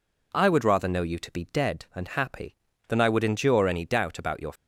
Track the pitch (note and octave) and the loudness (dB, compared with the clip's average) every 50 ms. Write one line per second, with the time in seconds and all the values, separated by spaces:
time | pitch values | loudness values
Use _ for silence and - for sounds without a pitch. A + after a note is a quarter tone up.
0 | _ _ _ _ _ _ - D3+ F#3 G3+ E3+ D3 A#2 G#2+ G2+ F#2+ - F#2 F2+ F2+ | _ _ _ _ _ _ -2 2 2 4 4 4 4 4 2 2 2 0 -2 -2
1 | F2 E2 E2+ E2+ - - _ F2 E2+ _ - D3 C#3+ A2 D#2+ - - _ _ F#2 | -2 -2 -6 -8 -10 -10 _ -10 -10 _ -4 -2 -2 -2 -4 -6 -12 _ _ -10
2 | F2+ - - D3 C3+ - - - - - _ _ _ _ _ _ _ - - A2+ | -10 -6 -4 -6 -6 -6 -8 -14 -16 -16 _ _ _ _ _ _ _ -2 0 2
3 | A#2 A2+ A2 A2 A2+ G#2+ G#2+ - - C#3 B2+ G#2+ G2 F#2 F2 E2+ E2+ - B2 A#2 | 2 4 4 2 2 0 0 2 2 4 4 4 4 2 0 -2 -4 -2 -2 -2
4 | G2+ E2+ - - D#2+ E2 D#2 B1 D2+ D2+ - _ _ | -2 -4 -8 -8 -8 -6 -6 -6 -8 -12 -12 _ _